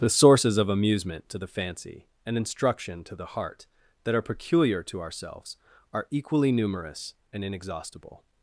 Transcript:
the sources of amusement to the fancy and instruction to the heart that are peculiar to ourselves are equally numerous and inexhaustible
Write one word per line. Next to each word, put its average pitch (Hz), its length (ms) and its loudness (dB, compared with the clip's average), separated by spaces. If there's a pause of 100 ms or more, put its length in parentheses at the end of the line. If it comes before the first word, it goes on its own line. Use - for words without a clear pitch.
the 113 80 2
sources 127 480 8
of 104 100 2
amusement 98 600 0
to - 80 -10
the 92 80 -8
fancy 90 600 -10 (180)
and 117 100 -4
instruction 110 680 -2
to - 120 -14
the 85 220 -10
heart 92 300 -10 (360)
that 117 120 0
are 113 80 0
peculiar 120 600 2
to 92 200 -10
ourselves - 560 -12 (360)
are 107 160 -4
equally 143 440 2
numerous 95 600 -2 (180)
and 104 100 -6
inexhaustible 92 800 -10 (200)